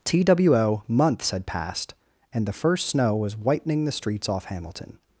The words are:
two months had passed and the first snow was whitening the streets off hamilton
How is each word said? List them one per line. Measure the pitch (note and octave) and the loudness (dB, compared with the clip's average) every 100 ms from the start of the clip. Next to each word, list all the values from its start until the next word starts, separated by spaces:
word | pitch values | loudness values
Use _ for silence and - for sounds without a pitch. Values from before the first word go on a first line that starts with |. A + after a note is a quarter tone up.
two | - E3+ F#3 F3+ F#3 A#2+ A2 G#2+ - | 2 2 4 6 6 4 2 0 0
months | A#2 D#3 A#2 - | 2 2 2 -4
had | F#2+ | -4
passed | F#2 F2 E2 - - - _ _ _ | -4 -6 -6 -8 -12 -16 _ _ _
and | A#2 | -4
the | G#2 | -4
first | - D#3+ F3+ - | 0 0 0 -2
snow | C#3+ A#2+ | 0 2
was | G#2+ G#2 G#2+ | 0 -2 -2
whitening | A2+ D3 D#3+ D3+ | -2 0 0 -2
the | D3+ | -2
streets | - A2 G#2 - | -4 -4 -4 -4
off | F#2+ | -4
hamilton | - F#2 E2 - - - _ _ | -6 -10 -10 -12 -16 -18 _ _